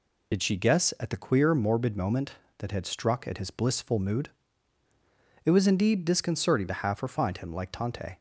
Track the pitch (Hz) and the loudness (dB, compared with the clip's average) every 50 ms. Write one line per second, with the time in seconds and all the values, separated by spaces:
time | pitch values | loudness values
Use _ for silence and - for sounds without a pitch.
0 | _ _ _ _ _ _ 110 95 - - 107 92 107 113 139 180 - - - - | _ _ _ _ _ _ -4 -2 0 -2 -2 2 4 4 4 4 2 -2 -2 -4
1 | - - - - - - 131 131 147 160 165 139 104 104 113 113 120 123 104 101 | -6 -6 -6 -8 -2 2 2 4 4 4 4 2 2 2 2 2 0 -2 -2 -2
2 | 90 98 117 131 139 - - - _ _ _ - - 98 - 98 87 - - - | -2 0 0 -2 -2 -6 -10 -20 _ _ _ -10 -8 -6 -6 -6 -6 -6 -10 -2
3 | - 113 120 127 - - 98 - 101 - - - 110 127 131 - - - 120 104 | 0 0 0 0 -4 -10 -6 -6 -8 -10 -4 -2 -2 -2 -2 -4 -2 -2 -2 0
4 | 95 98 104 120 147 - _ _ _ _ _ _ _ _ _ _ _ _ _ _ | 0 0 -2 -2 -4 -6 _ _ _ _ _ _ _ _ _ _ _ _ _ _
5 | _ _ _ _ _ _ _ _ _ 156 170 196 190 202 190 180 208 214 220 190 | _ _ _ _ _ _ _ _ _ 4 4 6 6 6 4 4 4 2 2 0
6 | 165 160 180 - - 175 165 147 - 180 160 110 95 87 92 - - 101 101 - | 0 0 -2 0 0 -2 -2 0 2 2 2 2 0 -4 -4 -4 -2 -4 -2 -2
7 | - 127 - - 139 98 92 - - 82 82 90 92 - - - 117 120 120 - | -6 -6 -2 -2 -2 -2 -2 -6 -8 -8 -6 -6 -6 -8 -6 -6 -6 -6 -6 -8
8 | - - 92 _ | -10 -12 -10 _